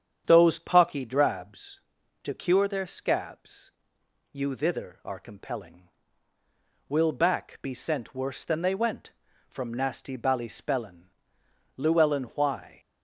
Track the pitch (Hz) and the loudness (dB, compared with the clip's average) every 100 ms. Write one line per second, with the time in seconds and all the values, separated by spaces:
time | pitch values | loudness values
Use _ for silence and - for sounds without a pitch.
0 | _ _ - 170 170 - - 180 170 143 | _ _ 6 8 8 2 4 4 4 -2
1 | 117 131 139 95 92 - - - _ _ | -4 2 2 0 -10 -12 -12 -12 _ _
2 | _ _ - - - 185 196 196 185 - | _ _ -8 -4 2 2 2 -4 -4 -4
3 | - 131 85 - - - - _ _ _ | 0 -2 -2 -16 -16 -14 -16 _ _ _
4 | _ _ _ 139 139 127 156 135 95 - | _ _ _ -6 -4 0 -2 -2 -8 -12
5 | - 95 - 101 - 117 90 82 90 _ | -10 -8 -10 -16 -8 -8 -8 -20 -20 _
6 | _ _ _ _ _ _ _ _ _ 147 | _ _ _ _ _ _ _ _ _ 0
7 | 160 127 170 123 - - 139 127 - 147 | 0 2 2 2 -6 -12 -6 -2 0 -2
8 | 110 131 135 - - 160 180 190 226 196 | -4 -6 -4 -4 -4 -2 -2 0 -2 -4
9 | - _ _ _ _ - 120 120 135 - | -14 _ _ _ _ -8 -6 -2 -2 -2
10 | - 131 131 127 120 - - 135 104 87 | -6 -4 0 0 0 -2 0 -2 -4 -16
11 | 87 _ _ _ _ _ _ - 151 165 | -20 _ _ _ _ _ _ -2 2 4
12 | 156 143 120 - 147 110 87 - _ _ | 4 2 -4 -2 -2 -2 -10 -20 _ _